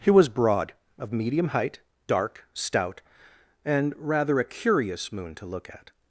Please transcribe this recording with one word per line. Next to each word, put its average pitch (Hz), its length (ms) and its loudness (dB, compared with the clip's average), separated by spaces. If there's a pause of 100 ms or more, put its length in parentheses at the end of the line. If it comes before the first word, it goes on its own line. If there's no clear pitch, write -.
He - 80 4
was 190 200 8
broad, 107 440 2 (240)
of 98 160 -8
medium 127 360 -2
height, - 300 -4 (280)
dark, 107 380 -2 (100)
stout, 95 460 -4 (640)
and 147 320 0
rather 147 440 0
a 120 60 0
curious 127 680 -2
moon 87 240 -10
to 101 100 -14
look 90 240 -10
at. - 220 -20 (180)